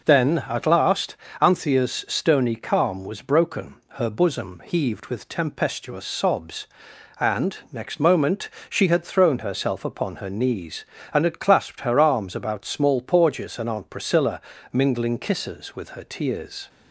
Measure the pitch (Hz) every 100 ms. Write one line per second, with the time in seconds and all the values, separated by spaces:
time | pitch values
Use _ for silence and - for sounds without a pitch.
0 | - 139 127 165 - 120 - 165 139 190
1 | - - - - 165 175 151 131 123 -
2 | - - - 143 123 113 - 190 123 95
3 | 95 110 - 147 170 - 82 - _ -
4 | 120 107 175 127 95 90 - 175 135 101
5 | - 117 - - 160 - 156 - - 95
6 | - - 190 110 120 - - - - -
7 | - - 120 104 175 - - 113 - -
8 | 156 180 143 202 - - - - 185 170
9 | - - 180 127 104 95 110 95 139 -
10 | 101 90 98 98 127 107 82 - - -
11 | - 147 165 - - 170 - - 123 127
12 | 156 123 95 110 107 107 - - 143 131
13 | - 180 165 123 95 - 117 107 - -
14 | - 165 127 - - - - 123 139 120
15 | 117 117 - 185 - 87 - - 85 -
16 | - - 143 95 78 - - _ _